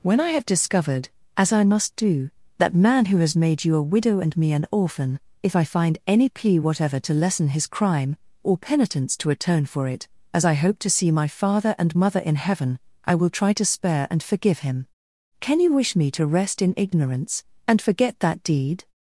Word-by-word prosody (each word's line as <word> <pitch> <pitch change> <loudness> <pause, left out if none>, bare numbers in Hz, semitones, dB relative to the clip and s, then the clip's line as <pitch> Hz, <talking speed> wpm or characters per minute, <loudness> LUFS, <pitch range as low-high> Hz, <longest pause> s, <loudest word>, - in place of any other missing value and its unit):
When 200 +7 +3
I 335 +2 0
have 300 -3 -2
discovered, 155 -7 0 0.3
as 195 +2 +3
I 210 -1 +4
must 205 +1 +2
do, 160 - -1 0.3
that 175 +1 +2
man 225 +8 +5
who 195 -1 +2
has 165 -2 +2
made 165 -2 +1
you 165 -2 +2
a 155 - +1
widow 215 +6 +1
and 160 -4 -2
me 160 -2 +1
an 150 +1 -1
orphan, 145 -9 -2 0.2
if 195 -2 -1
I 175 - +4
find 165 +1 -1
any 225 +7 +5
plea 210 -7 +1
whatever 155 -3 -1
to 155 - -3
lessen 165 0 +1
his 150 +1 -1
crime, 155 -8 -1 0.2
or 190 -2 +1
penitence 200 - -1
to 155 - -3
atone 150 0 0
for 135 -1 -4
it, 130 0 -7 0.3
as 170 - +2
I 170 -3 +4
hope 185 +7 +1
to 200 - -3
see 175 -1 +3
my 155 -1 +1
father 205 +6 0
and 170 -2 -1
mother 190 +1 +2
in 155 -3 -1
heaven, 140 -6 -3 0.2
I 175 - +2
will 175 +1 +2
try 200 +4 +1
to 210 0 0
spare 160 -6 0
and 160 -4 -2
forgive 200 -5 0
him. 130 -2 -5 0.5
Can 300 +4 +1
you 350 -4 +4
wish 245 -7 +1
me 145 -4 +1
to 160 +1 -1
rest 180 +6 0
in 185 0 +2
ignorance, 160 -8 -2 0.2
and 225 -3 +4
forget 235 +3 0
that 170 +1 0
deed?" 155 +2 -2
175 Hz, 210 wpm, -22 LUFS, 150-200 Hz, 0.5 s, man